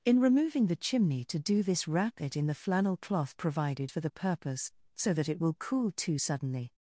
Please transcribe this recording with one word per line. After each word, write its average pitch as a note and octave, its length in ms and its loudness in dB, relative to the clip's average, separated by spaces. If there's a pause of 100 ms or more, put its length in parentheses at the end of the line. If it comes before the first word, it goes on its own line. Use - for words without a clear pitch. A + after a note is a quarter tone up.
In B3 160 6
removing C4 460 4
the E3+ 100 2
chimney D#3+ 500 0
to - 120 -6
do G3+ 240 2
this, F#3 260 0
wrap F3 360 -2
it C#3+ 160 -4
in D3 100 0
the D3+ 80 0
flannel F#3+ 400 0
cloth E3 420 -4
provided C#3+ 540 -2
for - 100 -6
the D#3 120 -4
purpose, D#3 600 -4 (240)
so - 200 -2
that D3+ 120 0
it D#3 140 -4
will D#3+ 140 0
cool B3+ 340 -2
too D#3+ 300 -4
suddenly. C3 560 -4 (160)